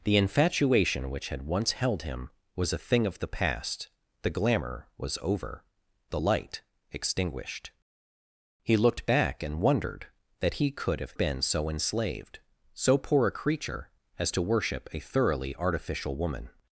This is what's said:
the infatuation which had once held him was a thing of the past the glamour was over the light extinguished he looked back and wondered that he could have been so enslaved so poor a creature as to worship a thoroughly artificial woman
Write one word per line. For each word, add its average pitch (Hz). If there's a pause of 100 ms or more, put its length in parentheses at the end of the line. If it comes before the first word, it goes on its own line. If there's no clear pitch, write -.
the 104
infatuation 101
which 69
had 67
once 90
held 117
him 64 (240)
was 113
a 80
thing 120
of 95
the -
past - (340)
the 90
glamour 85 (100)
was -
over 87 (460)
the 78
light 85 (300)
extinguished - (920)
he 113
looked 113
back 120
and 76
wondered 98 (320)
that -
he 143
could -
have -
been 69
so 78
enslaved 78 (340)
so -
poor 143
a 98
creature - (280)
as 82
to 92
worship 98
a 76
thoroughly 71
artificial 80
woman 69 (220)